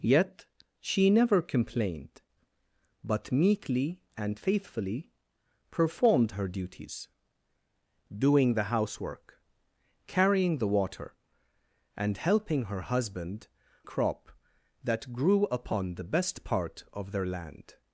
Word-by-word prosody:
Yet -, -, +3 dB, 0.3 s
she 195 Hz, 0 st, +4 dB
never 215 Hz, -4 st, +6 dB
complained, 115 Hz, -, -2 dB, 0.8 s
but 110 Hz, 0 st, -3 dB
meekly 160 Hz, -1 st, +2 dB, 0.2 s
and 105 Hz, -1 st, -4 dB
faithfully 130 Hz, -, -3 dB, 0.6 s
performed 165 Hz, -, +4 dB
her 100 Hz, -1 st, -3 dB
duties, 90 Hz, 0 st, -8 dB, 1.1 s
doing 135 Hz, 0 st, +5 dB
the 105 Hz, -2 st, +1 dB
housework, 110 Hz, 0 st, -4 dB, 0.7 s
carrying 185 Hz, -3 st, +3 dB
the 110 Hz, -5 st, 0 dB
water 100 Hz, -1 st, -1 dB, 0.8 s
and 100 Hz, 0 st, -1 dB
helping 170 Hz, -, +1 dB
her 100 Hz, -3 st, -5 dB
husband 105 Hz, -5 st, -4 dB, 0.3 s
crop -, -, -2 dB, 0.5 s
that 115 Hz, +2 st, -2 dB
grew 195 Hz, +11 st, +4 dB
upon 105 Hz, -, -3 dB
the 95 Hz, -, -8 dB
best 175 Hz, -, -1 dB
part -, -, -3 dB
of 100 Hz, 0 st, -8 dB
their 95 Hz, -2 st, -1 dB
land. 85 Hz, -4 st, -9 dB
120 Hz, 105 wpm, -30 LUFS, -, 1.1 s, never